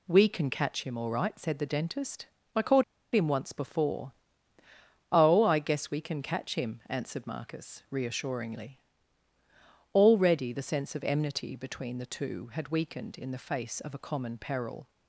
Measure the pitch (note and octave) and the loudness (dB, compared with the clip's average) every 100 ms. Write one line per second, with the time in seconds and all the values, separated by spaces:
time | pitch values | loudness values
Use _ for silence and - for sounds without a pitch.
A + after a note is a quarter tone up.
0 | - F3+ G#3+ - C#3 - C#3+ - C3+ A#2+ | 6 6 6 2 -2 0 -2 -2 -8 -4
1 | A#2 A#2 F#3 - - C#3+ C#3+ D3+ E3 - | -2 0 -2 -4 -6 -4 -2 -2 -2 -4
2 | C#4 - - _ _ A3 A3 C4+ B3+ _ | -8 -10 -18 _ _ -4 4 4 4 _
3 | _ A3+ D#3 C#3 - - C3+ - D3 - | _ 2 4 0 -2 -8 -4 0 0 -2
4 | C3+ _ _ _ _ _ _ - _ _ | -8 _ _ _ _ _ _ -20 _ _
5 | _ E3+ D#3 F#3 A3 D#3 D3 D3 - D3+ | _ 6 8 8 6 4 2 -2 -2 -6
6 | - D3+ C3+ E3 - - A#2 A#2 - B2+ | -4 -6 -4 -6 -4 -4 -4 -6 -6 -6
7 | A#2 - A#2 A#2 A2+ - - - _ C3+ | -6 -10 -8 -8 -10 -14 -14 -18 _ -6
8 | A#2+ - C3+ B2 A2+ A2+ A2 C3 _ _ | -4 -6 -6 -6 -6 -10 -12 -16 _ _
9 | _ _ _ _ _ _ - _ _ G3 | _ _ _ _ _ _ -20 _ _ 6
10 | G#3 A3 F3+ D#3+ B2+ B2 - D3 C#3 C#3 | 8 8 6 4 0 -6 -4 -4 -2 -4
11 | B2+ C#3+ D3+ - - B2+ C3 - B2 B2 | 0 0 0 -4 -8 -10 -10 -8 -8 -8
12 | B2+ - C3+ G2+ A2+ C#3+ C#3 D#3+ D#3+ - | -8 -6 -6 -6 -6 -8 -2 -2 -2 -6
13 | - - C3 B2+ - C#3 B2+ - - C3+ | -10 -10 -8 -8 -4 -4 -4 -8 -10 -10
14 | - C#3+ A#2+ A#2 - C3+ A#2 - - _ | -6 -4 -4 -8 -6 -4 -4 -8 -14 _